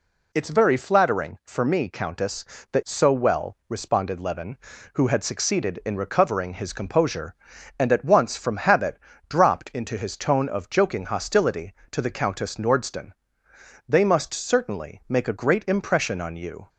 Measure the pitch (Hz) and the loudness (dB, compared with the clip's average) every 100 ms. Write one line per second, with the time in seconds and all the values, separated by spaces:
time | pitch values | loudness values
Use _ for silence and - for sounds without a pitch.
0 | _ _ _ 156 147 170 208 131 - 196 | _ _ _ -6 0 2 4 2 4 4
1 | 170 98 78 95 - - 123 185 110 - | 4 2 -2 -10 -8 -2 0 0 -2 -4
2 | 87 87 98 - - - - 143 - - | -6 -4 -6 -6 -14 -20 -16 -16 -12 2
3 | 147 135 120 80 95 - _ 110 - 104 | 4 4 2 2 -4 -12 _ -10 0 0
4 | 95 90 90 87 85 135 - - - - | 0 -4 -6 -6 -8 -12 -18 -20 -8 0
5 | 127 123 - 107 - 196 107 87 104 98 | 2 2 -2 -6 -2 -2 -2 -6 -6 -6
6 | 98 - 185 98 90 90 98 - 98 160 | -2 2 2 0 -4 -8 -10 -8 -2 0
7 | 160 - 80 _ _ - - - 127 120 | 0 -4 -12 _ _ -20 -20 -4 2 2
8 | 139 190 220 - 127 104 185 175 95 - | 4 4 4 -4 -6 -2 2 2 0 -6
9 | _ - _ 151 175 95 - 127 110 107 | _ -20 _ 4 4 4 -6 -8 -6 -6
10 | 101 - - 135 135 101 - - 196 101 | -6 -6 0 0 0 -6 -2 2 2 0
11 | 92 101 - 208 151 87 82 _ _ - | -4 -6 0 2 2 -2 -12 _ _ -4
12 | 123 - 104 95 101 - 110 131 - 85 | -4 -2 -4 -4 -8 -4 2 2 0 -12
13 | - _ _ _ _ - - - - 165 | -14 _ _ _ _ -20 -20 -20 2 4
14 | 202 170 - - - 247 240 98 76 - | 4 2 0 -10 0 0 0 -8 -8 -14
15 | _ 127 120 101 123 208 - 196 - 165 | _ 0 0 -2 2 2 2 -2 0 0
16 | - 92 85 85 85 76 98 | 0 -6 -6 -8 -10 -12 -16